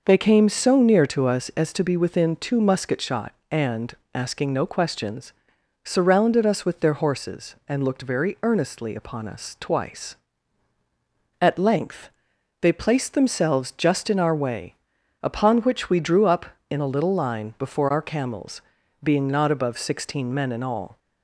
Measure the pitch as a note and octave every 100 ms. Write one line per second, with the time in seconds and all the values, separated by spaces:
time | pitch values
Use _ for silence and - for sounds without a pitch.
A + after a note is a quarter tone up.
0 | - F#3+ G3+ G#3+ G#3+ - B3+ C4+ A#3 G#3
1 | C#3+ C#3+ B2+ B2+ - - D#3+ - F#3 F3
2 | F3 F3+ E3 D#3+ - A#3+ G#3 F#3+ - -
3 | - B2 - _ _ D#3 C3+ A2+ A#2+ -
4 | _ C3 B2+ - C#3+ C3+ D3+ - E3+ -
5 | G#2+ B2 - _ _ _ _ _ - -
6 | F3+ F#3+ A3+ A#3 G#3+ G3+ F#3 - D#3 D3
7 | D#3 C3+ - G2 - - - C#3 C3 C3
8 | B2+ B2+ F3+ - A3+ A3 C3+ - A2+ G#2+
9 | - A2+ G#2+ G#2+ - - - D#3 F#2 -
10 | - - _ _ _ _ _ _ _ _
11 | _ _ _ _ F3+ - G3+ F#3 B2 -
12 | - _ _ _ _ _ E3+ E3 - B3+
13 | - D4 C4 - D#3+ C3+ B2+ - E3+ F#3
14 | - G3 E3 D#3 C3+ A2 F2 _ _ _
15 | _ _ - - G#3 A#3 A#3+ A#3+ - F3+
16 | D#3 F3 G#3 F3 - _ _ C#3+ C#3+ C#3
17 | E3+ F#3+ C3 A2+ G#2+ - C3+ - C#3 D3
18 | - D3+ B2+ G#2 - - _ _ _ _
19 | D3+ C#3+ C#3 C#3+ D3+ C#3+ B2 A2+ - D3
20 | - D3 B2 C#3 C3+ A#2 C3 A2+ F#2 -
21 | _ _